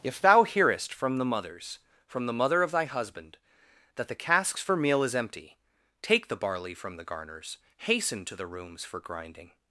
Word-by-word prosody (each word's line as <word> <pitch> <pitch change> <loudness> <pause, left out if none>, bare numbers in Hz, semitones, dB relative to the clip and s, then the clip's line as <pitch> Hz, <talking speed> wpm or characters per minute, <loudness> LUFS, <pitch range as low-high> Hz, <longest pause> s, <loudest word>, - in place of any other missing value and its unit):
"If 130 -1 -6
thou 200 +4 +9
hearest 205 -3 +2
from 130 0 -2
the 130 - -1
mothers, 115 -6 -6 0.3
From 125 -1 -6
the 120 - -3
mother 135 +9 +3
of 175 - -1
thy 165 -1 +1
husband, 120 - -9 0.6
That - - -6
the - - -8
casks 175 +3 +2
for 195 - +1
meal 145 -4 +2
is 130 -2 -2
empty, 120 -4 -6 0.4
Take 225 +2 +3
the - - -5
barley 90 -2 -5
from 90 +1 -12
the 85 - -13
garners, 80 -1 -11 0.2
Hasten 220 - 0
to - - -9
the - - -9
rooms 90 -1 -12
for - - -10
grinding. 85 0 -13
125 Hz, 190 wpm, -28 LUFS, -, 0.6 s, thou